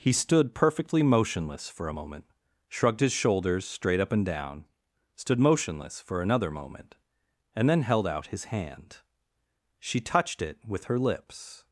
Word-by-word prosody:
He 130 - +3
stood 155 -1 +3
perfectly 155 +1 +2
motionless 105 - +1
for 85 - -9
a 75 - -5
moment, 75 -1 -11 0.4
shrugged 120 -2 +1
his 135 -3 +4
shoulders 95 -2 +1
straight 90 -1 -1
up 95 0 -1
and 105 -2 +2
down, 75 -4 -6 0.5
stood 125 -1 -1
motionless 145 - +2
for 90 -1 -5
another 100 -3 +1
moment, 75 -2 -14 0.6
and 115 +5 +3
then 165 0 +4
held 110 -5 +1
out - - -5
his - - -8
hand. - - -9 0.8
She - - -2
touched - - 0
it - - -6
with - - -7
her 120 +1 -1
lips. 130 -1 -5
110 Hz, 160 wpm, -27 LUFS, 85-130 Hz, 0.8 s, his